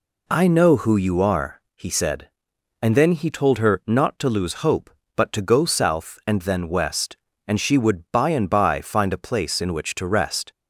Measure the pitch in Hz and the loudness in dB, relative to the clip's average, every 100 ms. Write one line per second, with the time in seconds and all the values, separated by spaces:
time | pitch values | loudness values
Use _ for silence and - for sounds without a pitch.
0 | _ _ _ 156 180 165 175 131 113 107 | _ _ _ 0 4 6 6 4 2 2
1 | 92 87 101 87 69 - _ _ 92 - | 2 2 2 0 -4 -12 _ _ -8 -4
2 | 85 71 - _ _ _ _ _ 113 113 | -4 -4 -12 _ _ _ _ _ 2 4
3 | 165 165 165 - 139 117 113 95 - 117 | 4 2 -4 0 0 2 2 0 0 0
4 | 165 _ 139 107 87 - 160 104 - _ | 0 _ -2 -2 -4 -2 0 0 -4 _
5 | _ - 110 - 95 123 165 - 95 80 | _ -2 -2 -2 2 2 2 0 0 -2
6 | - - - 104 92 92 85 87 76 - | -8 -10 -2 -2 0 -4 -2 -2 -2 -4
7 | - - _ _ - 104 - 139 110 92 | -8 -12 _ _ -4 -4 0 2 2 -2
8 | _ 117 147 151 92 104 92 71 - 107 | _ -2 0 0 0 2 2 0 -2 -2
9 | 98 90 - 117 80 - 90 80 - - | -2 -4 -4 -4 -4 -4 -4 -4 -8 -8
10 | 90 104 78 - - _ | -2 -2 -2 -6 -10 _